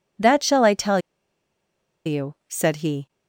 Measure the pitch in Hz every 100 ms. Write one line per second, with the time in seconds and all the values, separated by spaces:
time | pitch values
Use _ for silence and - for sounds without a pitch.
0 | _ - 220 285 - 277 220 208 214 196
1 | - _ _ _ _ _ _ _ _ _
2 | 160 147 139 - _ - 165 151 156 143
3 | 143 _